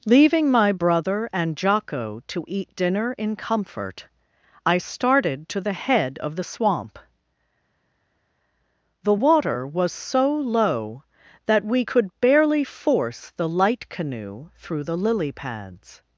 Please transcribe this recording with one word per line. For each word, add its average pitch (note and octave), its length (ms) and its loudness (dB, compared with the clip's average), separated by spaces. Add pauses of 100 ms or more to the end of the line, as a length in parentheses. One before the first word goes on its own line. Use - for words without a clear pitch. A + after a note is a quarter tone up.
Leaving D4 420 6
my A3 220 4
brother F3+ 600 0
and E3 240 -2
Jocko C3 680 -2
to - 220 -8
eat G3 280 -6
dinner G3+ 440 -2
in G#3+ 160 -4
comfort, F#3+ 720 -6 (580)
I F3 140 2
started F#3+ 720 0
to G3+ 120 -4
the G3 120 -4
head E3 480 -2
of D#3 160 -6
the F3 80 -6
swamp. E3+ 560 -4 (2000)
The G#3 140 2
water G3+ 520 2
was F3 280 -2
so C4+ 420 0
low F3 680 -2 (420)
that G#3+ 180 2
we A#3+ 220 0
could G#3+ 260 0 (100)
barely D4 440 4
force - 720 -2
the E3 120 -2
light F#3 400 0
canoe A#2+ 680 -8
through D3+ 260 -6
the E3 160 -4
lily G3 320 -2
pads. G#2 720 -12 (160)